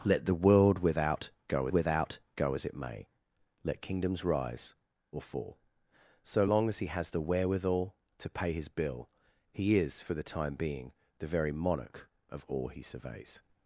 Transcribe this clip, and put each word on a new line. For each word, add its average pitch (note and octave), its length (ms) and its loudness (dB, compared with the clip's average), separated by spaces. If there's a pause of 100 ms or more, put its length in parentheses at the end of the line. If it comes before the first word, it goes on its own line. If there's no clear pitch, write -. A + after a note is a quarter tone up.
Let F#2+ 220 4
the F#2 80 4
world G2 460 8
without D#2 500 0 (180)
go C2+ 220 0
without D#2 480 0 (180)
go C#2 200 0
as C2+ 100 -4
it - 100 -6
may, A#1+ 340 -10 (540)
let - 200 -6
kingdoms F#2 420 -2
rise C2 500 -2 (380)
or D2 80 -8
fall, - 380 -10 (680)
so G2+ 220 2
long G#2+ 240 4
as G#2 100 -2
he F#2 80 -2
has E2+ 240 -4
the E2+ 100 -2
wherewithal F#2 760 0 (220)
to - 100 -10
pay F2 240 -4
his D#2 160 -6
bill C2 400 -4 (420)
he G2+ 280 2
is, D2+ 240 0
for - 100 -6
the D2+ 100 -2
time D2 320 -4
being, C#2 380 -6 (260)
the D#2+ 80 -8
very D#2 240 0
monarch D2+ 600 -4 (180)
of - 180 -12
all C2 220 -4
he C2+ 140 -12
surveys. - 580 -12 (240)